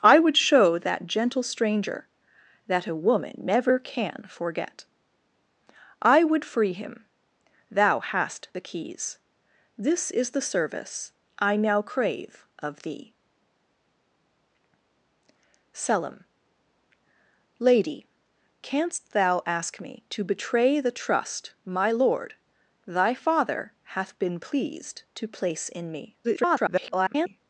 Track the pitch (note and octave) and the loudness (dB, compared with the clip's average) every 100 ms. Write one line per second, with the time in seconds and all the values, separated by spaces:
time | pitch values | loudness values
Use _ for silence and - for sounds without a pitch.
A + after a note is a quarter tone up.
0 | G#3 D4+ D#4+ D4 - C#4+ F#3 E3+ F3+ F3 | 10 8 8 2 4 6 6 4 -2 -4
1 | F3 G#3+ A#3+ C4 B3 - A3 G#3 F#3+ - | -4 -2 -2 -2 -6 -2 0 0 -2 -8
2 | _ _ _ _ _ _ - F#3 E3+ D#3+ | _ _ _ _ _ _ -4 -4 -2 -2
3 | F3+ A3 C3+ - - A3+ A#3+ B3+ - - | 0 0 -2 -8 0 0 2 0 -2 -6
4 | G3 - - - E3+ E3+ - - - _ | -6 -8 -18 -8 -6 -6 -8 -12 -20 _
5 | _ _ _ _ _ _ _ - - _ | _ _ _ _ _ _ _ -20 -20 _
6 | A3+ D4 E4 D#4 - A#3+ G#3 F3 - - | 6 6 6 2 0 0 0 -2 -10 -14
7 | _ _ _ _ _ _ _ - G3+ B2+ | _ _ _ _ _ _ _ 2 2 2
8 | - F#3 D3 - - F3+ - F3 - - | 0 -2 -2 -6 -12 -12 -8 -10 -8 -10
9 | - - _ _ _ _ _ - G#3+ F4 | -12 -12 _ _ _ _ _ -4 -2 -2
10 | - - B3 C#4+ - F#3+ D#3+ - - - | -2 -4 -2 -4 -2 -2 -2 -6 -10 -14
11 | - _ _ - G3+ G#3 G#3+ G#3 G#3 - | -14 _ _ -2 0 2 2 0 0 -2
12 | G#3 C3 - - _ - D3 C#3+ D#3+ - | -2 -4 -10 -18 _ -10 -10 -8 -12 -12
13 | - _ _ _ _ _ _ _ _ _ | -16 _ _ _ _ _ _ _ _ _
14 | _ _ _ _ _ _ _ _ _ _ | _ _ _ _ _ _ _ _ _ _
15 | _ _ _ _ _ _ _ - - G3+ | _ _ _ _ _ _ _ -10 -2 -2
16 | D3+ - _ _ _ _ _ _ _ _ | -2 -12 _ _ _ _ _ _ _ _
17 | _ _ _ _ _ _ B3 B3 E3 - | _ _ _ _ _ _ 6 6 4 -6
18 | _ _ _ _ _ _ - C#4 E4+ - | _ _ _ _ _ _ -6 -2 -2 -6
19 | _ G#3+ F#3 F3+ - E3+ E3 - - - | _ 2 2 2 0 -4 -6 -10 -16 -16
20 | _ - G3+ G3 - A#3 B3 D4 B3+ - | _ -6 -4 -4 0 2 4 4 0 -4
21 | - E3 - - - _ - F#3 G3+ A#3 | -2 -2 -2 -12 -14 _ -8 -2 0 2
22 | B3+ E3 - - _ _ _ _ - F3+ | 2 2 -6 -16 _ _ _ _ -6 0
23 | G3 B3 - D#4+ G#3+ C3 G#3+ _ - - | 2 2 0 2 0 -4 -6 _ -10 -8
24 | F#3+ _ F3+ F3 - C#4+ F3+ - - - | -8 _ -4 -4 -4 -2 -2 -8 -14 -18
25 | _ - A3 - F3+ D#3 - F3 E3+ D#3 | _ -12 -10 -4 -4 -4 -10 -10 -10 -10
26 | - _ A#3 - F4 D#4+ - F3 - F#3 | -14 _ -4 0 2 2 2 0 -2 -2
27 | F#3 D4 D#4+ _ | 0 0 -4 _